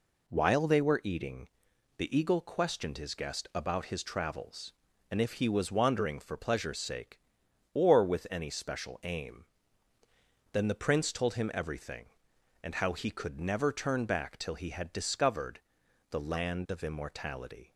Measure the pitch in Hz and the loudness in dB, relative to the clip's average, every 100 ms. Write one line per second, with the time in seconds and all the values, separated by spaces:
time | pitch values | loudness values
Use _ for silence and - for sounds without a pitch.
0 | _ _ _ - 151 135 156 151 143 147 | _ _ _ 2 4 4 4 4 4 2
1 | 101 85 69 64 67 _ _ _ _ - | 0 -4 -6 -10 -16 _ _ _ _ -6
2 | - 131 160 180 - - 170 - 82 69 | 0 2 4 0 0 -2 -2 -2 -6 -6
3 | 73 - 71 - - 90 80 90 - 95 | -8 -6 -6 -6 -4 -4 0 -2 -2 -6
4 | - 98 80 - - - - _ _ _ | -4 -4 -2 -4 -10 -12 -16 _ _ _
5 | _ 104 117 - 120 101 90 98 127 123 | _ 0 0 2 2 4 2 2 4 2
6 | 80 71 - 78 - 151 78 67 - 62 | -2 -4 -8 -6 0 0 0 -6 -6 -8
7 | 58 - _ _ _ _ _ 135 180 139 | -10 -20 _ _ _ _ _ 4 10 10
8 | 95 87 - 87 76 - - 69 - 62 | 10 2 0 -4 -4 -6 -6 -8 -8 -10
9 | 87 85 - - - _ _ _ _ _ | -6 -6 -6 -14 -20 _ _ _ _ _
10 | _ _ _ _ _ 104 104 101 - 147 | _ _ _ _ _ 0 0 0 2 2
11 | 151 - 123 117 110 - 80 69 - 62 | 2 0 0 2 -2 -2 -4 -8 -10 -12
12 | 57 _ _ _ _ _ - - 92 82 | -14 _ _ _ _ _ -8 0 0 0
13 | 110 - - 69 90 104 143 - 139 131 | -4 -4 -8 -4 -2 0 0 0 -2 -2
14 | 110 90 69 - - 82 90 78 85 98 | 0 -2 -4 -8 -8 -6 -6 -6 -6 -4
15 | - - 139 101 65 - _ _ _ _ | -4 2 2 0 -8 -10 _ _ _ _
16 | _ 80 73 82 87 87 87 90 78 76 | _ -6 -2 -2 -2 -4 -4 -6 -4 -6
17 | 73 - 78 65 64 60 62 | -8 -6 -8 -8 -10 -14 -20